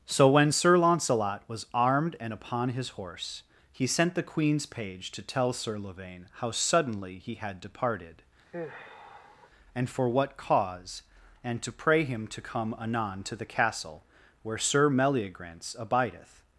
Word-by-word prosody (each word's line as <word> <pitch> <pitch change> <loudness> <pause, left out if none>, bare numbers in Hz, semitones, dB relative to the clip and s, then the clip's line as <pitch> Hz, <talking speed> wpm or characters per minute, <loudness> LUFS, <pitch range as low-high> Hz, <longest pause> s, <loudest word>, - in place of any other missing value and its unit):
So 140 - +7
when 145 +2 +7
Sir 175 +5 +7
Launcelot 130 - +3
was 115 -4 -9
armed 140 +7 +2
and 115 -1 -8
upon 120 +5 -4
his 125 0 -5
horse, 90 - -9 0.3
he 130 - -2
sent 170 +7 +2
the 170 - -1
Queen's 150 -2 0
page 95 -7 -10
to 110 - -10
tell 125 +4 -1
Sir 115 -3 -5
Lavaine 95 -2 -13
how 120 - -4
suddenly 110 - +1
he 115 +5 -10
had 100 -4 -9
departed, 105 -3 -5 1.5
and 125 0 -3
for 130 -2 -1
what 135 +3 0
cause, 90 -1 -1 0.4
and 120 -2 -5
to 120 - -5
pray 160 +4 +3
him 115 -6 -6
to 105 - -11
come 115 -1 -5
anon 110 -4 -4
to - - -7
the - - -9
castle - - -1 0.4
where 110 0 -6
Sir 145 +1 +5
Meliagrance 105 -10 -1
abideth. 115 -5 -2
115 Hz, 150 wpm, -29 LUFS, 100-135 Hz, 1.5 s, So